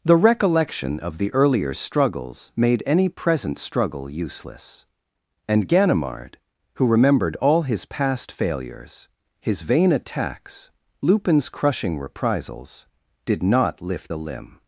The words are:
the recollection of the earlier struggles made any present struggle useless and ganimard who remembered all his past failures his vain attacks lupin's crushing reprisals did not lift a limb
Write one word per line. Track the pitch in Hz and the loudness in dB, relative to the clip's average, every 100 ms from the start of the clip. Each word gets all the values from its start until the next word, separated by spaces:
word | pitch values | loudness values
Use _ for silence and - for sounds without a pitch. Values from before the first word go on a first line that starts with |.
the | - | 6
recollection | 170 214 233 196 160 156 - 67 73 | 6 6 4 2 2 0 -4 -4 -4
of | 87 82 | -6 -4
the | 98 | -2
earlier | 131 143 123 69 | 2 4 4 -2
struggles | 69 - 147 135 73 64 58 - | -6 -4 0 0 -2 -10 -14 -10
made | - 117 120 - | 0 2 2 2
any | 165 185 | 2 2
present | - 175 165 85 71 | 0 0 0 -2 -6
struggle | - 135 95 71 69 | -6 -2 -2 -4 -8
useless | 76 80 - - 55 - - _ _ _ _ _ _ - | -6 -6 -8 -14 -16 -20 -20 _ _ _ _ _ _ 0
and | 107 95 | 0 4
ganimard | 175 202 98 67 58 64 - _ _ _ | 2 4 2 -2 -8 -16 -20 _ _ _
who | - 123 | -2 2
remembered | 113 135 139 90 | 6 6 4 0
all | - 139 165 | 0 2 2
his | 139 120 | 0 -4
past | - - 139 131 - | -6 -4 -2 -2 -8
failures | - 92 71 62 58 58 - - _ _ _ | -4 -2 -2 -8 -12 -16 -20 -20 _ _ _
his | - 95 | -4 -4
vain | 80 135 185 | 0 2 4
attacks | 143 - 147 90 - - - - _ _ _ | 2 -2 -6 -6 -8 -16 -20 -20 _ _ _
lupin's | 143 208 185 151 - | 2 2 4 2 0
crushing | - 143 - 95 78 | -2 -2 0 -4 -4
reprisals | 67 - 123 95 71 58 64 - - _ _ _ | -6 -4 -2 -2 -6 -14 -16 -20 -20 _ _ _
did | - 95 | -2 0
not | 90 123 101 - | 2 2 2 -2
lift | 90 87 - | -6 -6 -6
a | 78 | -8
limb | 78 60 55 - | -6 -10 -12 -20